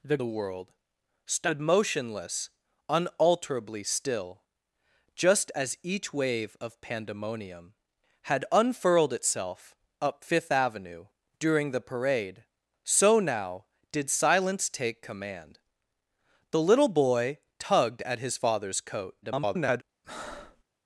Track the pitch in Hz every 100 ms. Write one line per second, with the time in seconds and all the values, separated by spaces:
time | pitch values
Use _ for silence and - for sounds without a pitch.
0 | 139 147 120 110 101 92 92 _ _ _
1 | _ _ - - 170 147 156 190 214 151
2 | 120 104 87 - - _ _ _ - 160
3 | 175 - 165 175 - 131 104 107 98 -
4 | 139 113 90 95 _ _ _ _ _ _
5 | _ - 170 202 - 147 131 - 175 196
6 | - 143 131 117 107 _ 117 _ - 117
7 | 107 104 107 113 98 87 87 _ _ _
8 | _ _ - 135 165 190 240 240 185 175
9 | 147 123 - 117 92 92 - _ _ _
10 | 143 - - 165 - 135 127 110 90 85
11 | 92 _ _ _ 160 156 147 123 - 127
12 | 131 131 95 92 _ _ _ _ - -
13 | 196 226 175 113 92 92 _ _ _ 151
14 | 139 - 156 180 185 190 - - 120 113
15 | - 101 101 92 78 - _ _ _ _
16 | _ _ _ _ _ 160 160 247 294 151
17 | 135 120 123 147 _ _ - 190 120 120
18 | 123 120 127 - 120 110 98 92 - 113
19 | 95 _ - 131 - 185 131 123 _ _
20 | - - - - - _ _ _